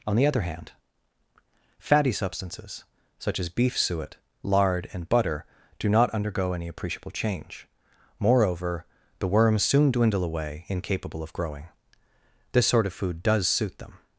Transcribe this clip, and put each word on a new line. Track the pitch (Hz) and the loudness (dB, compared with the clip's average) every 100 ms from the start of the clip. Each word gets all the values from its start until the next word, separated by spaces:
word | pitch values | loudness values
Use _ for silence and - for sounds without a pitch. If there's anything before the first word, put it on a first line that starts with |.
On | - | 0
the | 107 | 2
other | 143 131 | 2 0
hand, | 85 80 78 _ _ _ _ _ _ _ _ _ _ _ | -4 -6 -12 _ _ _ _ _ _ _ _ _ _ _
fatty | - 151 139 | 2 4 4
substances, | 101 95 - 90 - - - _ _ _ _ | 0 -4 -6 -10 -12 -14 -16 _ _ _ _
such | - - | -4 -2
as | 87 | -4
beef | - 127 - | 0 0 0
suet, | - 85 73 - _ _ | -2 -4 -6 -14 _ _
lard | 101 98 98 90 87 | 2 4 4 0 -4
and | 92 85 | -8 2
butter, | 120 95 76 - _ _ _ | 2 2 -4 -8 _ _ _
do | 104 | 2
not | 110 120 | 4 4
undergo | 107 104 98 92 | 0 -2 -2 -2
any | 87 85 | -2 -6
appreciable | - 87 - - | -6 -6 -6 -10
change. | - 110 90 - - - _ _ _ _ _ | -6 -4 -4 -10 -18 -20 _ _ _ _ _
Moreover, | 101 127 101 85 87 87 - _ _ _ | 2 4 2 0 -4 -4 -8 _ _ _
the | 95 | 2
worms | 104 113 107 | 4 4 4
soon | - 139 147 | 2 4 4
dwindle | 120 113 98 | 4 2 2
away, | 87 80 76 76 - | -2 -2 -4 -8 -4
incapable | 92 - 95 85 80 | -6 -2 -4 -4 -8
of | 78 | -8
growing. | - 82 73 78 _ _ _ _ _ _ _ _ | -4 -4 -6 -12 _ _ _ _ _ _ _ _
This | 123 - | 0 4
sort | 120 98 | 2 0
of | |
food | - 92 85 | -2 -4 -2
does | 107 107 92 | 0 0 0
suit | - 104 - | -2 -4 -8
them. | - 85 _ | -18 -18 _